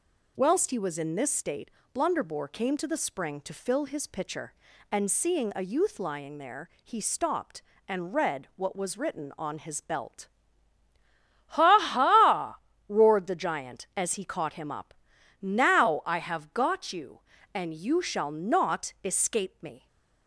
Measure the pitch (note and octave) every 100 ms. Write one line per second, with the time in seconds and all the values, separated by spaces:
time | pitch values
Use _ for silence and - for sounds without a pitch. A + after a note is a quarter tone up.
0 | _ _ _ - C#4 F4+ - B3 F#3+ E3
1 | D#3+ E3+ C#4+ - - C#3+ - _ _ B3+
2 | D#4+ F4+ D#3+ D3+ C#3+ - A#3+ D4 D4 A3
3 | - - D#3+ C#3+ - D#3+ - C4 C#4 C#4+
4 | - - - D3 A#2+ _ _ - _ G#3
5 | G3+ - E4+ F4 A3 - F#3 B3+ G#4+ -
6 | F3 D3 C#3+ D3 C3+ B2+ E3+ _ _ A#3
7 | - - E4 F3+ - - _ _ - F#3
8 | F3 C4 C4+ C3+ C3 - F#3 - G3 -
9 | D#3 - C#3+ - D#3 D3+ D#3+ C#3+ - D#3
10 | A2+ - - _ _ _ _ _ _ _
11 | _ _ _ _ _ - E4 G#4 D#4+ A#3
12 | D4 G#4+ F#4+ F3 C3 - _ _ - G#3
13 | A3 G#3+ F3+ F3 F3+ D#3 B2+ A#2+ - -
14 | F3+ - F#3 - D3+ - D3 A#2+ - -
15 | _ _ _ _ F#3+ G#3 D4+ F4 A3+ C#3+
16 | - E3+ D#3+ E3 D3+ - C#4+ F#4 - F3+
17 | C3 - _ _ _ G3+ E3+ D#3 G3+ E4+
18 | E4+ G3 D3 D#3 F#3+ F4+ G3+ F3+ - _
19 | F#3+ - - A3+ F#3+ _ D#3 A#2+ _ _
20 | _ _